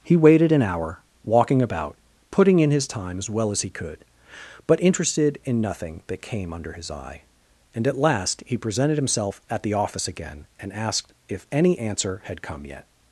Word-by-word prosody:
He 170 - +4
waited 160 0 +8
an 150 -3 +6
hour, 85 -6 -4 0.2
walking 120 +4 +4
about, 80 -11 -4 0.3
putting 195 -3 +6
in 150 -2 +4
his 140 -2 +1
time 90 -6 -8
as 95 - -6
well 110 -1 -2
as 100 - 0
he - - -8
could, - - -12 0.6
but 160 +1 +4
interested 160 -5 +2
in 120 -4 -1
nothing 85 -7 -6
that 95 - -9
came 95 -8 -8
under 85 -1 -11
his 85 -1 -11
eye, 75 -2 -13 0.5
and 115 +2 -4
at 140 -1 0
last 135 - +1
he 125 - -3
presented 125 +7 -1
himself 105 -8 -1
at 115 - -4
the 105 -2 -3
office 105 0 -2
again 75 0 -13
and 100 - -12
asked 105 -1 -3 0.2
if - - -10
any 175 +5 +3
answer 100 -4 -4
had - - -11
come 70 - -11
yet. 70 -2 -16
115 Hz, 190 wpm, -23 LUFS, 90-145 Hz, 0.6 s, waited